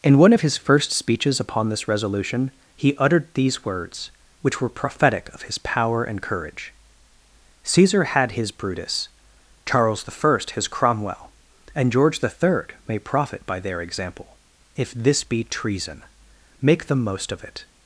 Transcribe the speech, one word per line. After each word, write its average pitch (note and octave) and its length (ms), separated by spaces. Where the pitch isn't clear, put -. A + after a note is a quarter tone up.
In C#3 140
one F#3 160
of A#3 80
his D3+ 160
first - 360
speeches B2 500
upon A2+ 260
this G#2+ 200
resolution G#2+ 640
he C#3 220
uttered C#3 380
these C3 320
words, F2+ 460
which - 220
were B2+ 80
prophetic - 640
of - 80
his - 160
power A#2 460
and A2 180
courage: - 520
"Caesar F#3 400
had B2+ 280
his G#2+ 180
Brutus, - 600
Charles A2+ 380
the - 80
First - 400
his - 160
Cromwell, A2 640
and B2+ 160
George C#3+ 280
the A2+ 100
Third - 460
may A2 100
profit - 480
by F#2 140
their F2 220
example. - 560
If - 200
this B2 280
be A#2 240
treason, F#2+ 600
make D#3 240
the C#3+ 100
most G#2 360
of F#2+ 120
it." - 220